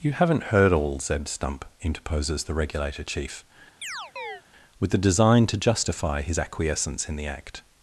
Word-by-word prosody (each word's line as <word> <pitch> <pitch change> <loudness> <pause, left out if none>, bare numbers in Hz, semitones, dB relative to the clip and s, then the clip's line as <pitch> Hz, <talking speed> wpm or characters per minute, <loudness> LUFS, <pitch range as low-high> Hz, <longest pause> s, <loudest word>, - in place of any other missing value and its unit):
"You 150 -2 0
haven't 165 -2 +3
heard 100 -3 +6
all, 75 -4 +1
Zeb 70 +2 -3
Stump," 70 -2 -5 0.2
interposes 75 -1 -3
the 75 - -6
Regulator 75 -2 -4
Chief, - - -7 1.4
with - - 0
the 110 - +3
design 110 +5 +6
to 95 - -1
justify 75 0 0
his 80 +3 -3
acquiescence 80 -2 -2
in 75 - -6
the 75 0 -7
act. 70 -2 -10
80 Hz, 155 wpm, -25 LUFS, 75-100 Hz, 1.4 s, heard